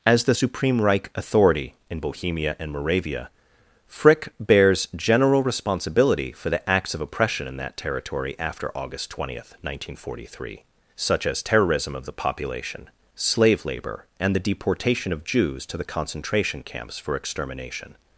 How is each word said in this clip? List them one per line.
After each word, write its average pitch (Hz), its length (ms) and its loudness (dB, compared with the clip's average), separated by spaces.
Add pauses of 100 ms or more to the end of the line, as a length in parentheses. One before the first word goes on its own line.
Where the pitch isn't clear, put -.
As 117 200 6
the 131 100 4
Supreme 127 500 0
Reich 101 360 2
Authority 85 580 4 (160)
in 82 80 -6
Bohemia 76 580 -4
and 78 140 -8
Moravia, 73 600 -2 (540)
Frick - 440 4 (100)
bears 98 560 6
general 135 480 4
responsibility 95 880 0
for - 180 -8
the 78 200 -2
acts 95 260 0
of 78 60 -8
oppression 76 480 -2
in 65 80 -10
that 65 200 -10
territory 67 600 -6
after - 380 -6
August 67 320 -10
twentieth, 65 520 -10
nineteen 69 360 -8
forty 60 300 -12
three, 55 360 -12 (320)
such - 320 0
as - 160 -2
terrorism 80 540 2
of 65 80 -10
the 71 80 -10
population, - 760 -6 (280)
slave 113 480 2
labor, 60 400 -8 (160)
and 95 120 0
the 92 140 0
deportation 98 640 -2
of 80 140 -4
Jews 69 420 0
to - 100 -8
the 85 80 -4
concentration 78 800 -4
camps 57 340 -12
for 71 200 -4
extermination. 65 800 -10 (200)